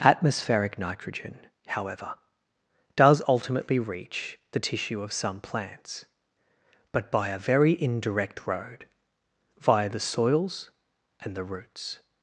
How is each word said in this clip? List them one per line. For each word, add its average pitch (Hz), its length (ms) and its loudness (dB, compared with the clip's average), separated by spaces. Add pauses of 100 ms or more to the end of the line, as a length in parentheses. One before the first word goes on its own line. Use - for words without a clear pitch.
Atmospheric 120 760 4
nitrogen, - 580 -8 (300)
however, 95 480 -8 (800)
does 143 320 8
ultimately 131 500 0
reach - 600 -8 (120)
the - 80 -2
tissue 110 460 -4
of 104 80 -8
some 98 300 -6
plants, - 640 -10 (880)
but - 180 -4
by 101 180 0
a 95 100 -6
very 147 440 2
indirect 107 640 -2
road, 98 380 -6 (760)
via 104 300 2
the 104 100 -6
soils 151 720 -2 (500)
and 98 140 -10
the 92 80 -8
roots. - 560 -12 (240)